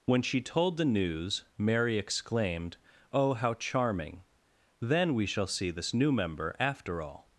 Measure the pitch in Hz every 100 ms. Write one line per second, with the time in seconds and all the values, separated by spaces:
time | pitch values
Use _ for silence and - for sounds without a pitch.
0 | - 127 120 131 - 165 180 160 156 107
1 | 90 80 90 - - - 104 117 120 101
2 | 95 - - 117 98 85 85 - - -
3 | _ 135 139 120 120 113 - 131 123 95
4 | 78 85 - _ _ _ _ _ 117 160
5 | 180 120 101 - 95 - 90 85 - 120
6 | 147 123 87 76 80 - 131 139 - 85
7 | 107 143 -